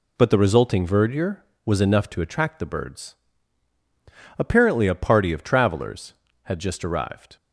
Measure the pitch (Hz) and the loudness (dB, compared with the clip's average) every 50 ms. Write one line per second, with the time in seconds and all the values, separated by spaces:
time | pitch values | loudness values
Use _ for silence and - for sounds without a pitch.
0 | _ _ _ - 123 113 - 98 101 98 101 120 123 - - 92 90 85 98 101 | _ _ _ 0 2 4 4 2 2 4 4 4 2 2 0 -2 -2 0 0 0
1 | 107 113 131 147 165 196 202 - _ _ _ _ _ - 104 95 101 98 - - | 0 0 -2 -4 -4 -6 -6 -10 _ _ _ _ _ -2 0 2 2 2 2 2
2 | - - - - 82 - - - 156 156 _ _ 87 76 80 76 - - - - | 0 -2 -8 -8 -8 -6 -4 -6 -6 -6 _ _ -12 -8 -8 -10 -10 -10 -16 -18
3 | - - _ _ _ _ _ _ _ _ _ _ _ _ _ _ _ _ _ _ | -20 -20 _ _ _ _ _ _ _ _ _ _ _ _ _ _ _ _ _ _
4 | _ - _ - - - - - 165 _ - 233 240 226 160 117 107 92 90 - | _ -20 _ -20 -20 -20 -8 -8 -6 _ 2 4 4 4 2 2 2 2 0 -2
5 | - - 117 107 98 87 80 76 - - - 127 123 104 80 71 62 52 52 - | 2 2 4 4 4 0 -4 -4 -4 -2 0 2 2 0 -2 -4 -8 -10 -12 -14
6 | - - _ _ _ _ _ _ _ - 98 82 92 95 85 - - 85 82 78 | -18 -20 _ _ _ _ _ _ _ -8 -8 -6 -6 -8 -6 -6 -6 -4 -4 -4
7 | 60 - - - - _ - _ _ _ | -4 -6 -10 -18 -20 _ -20 _ _ _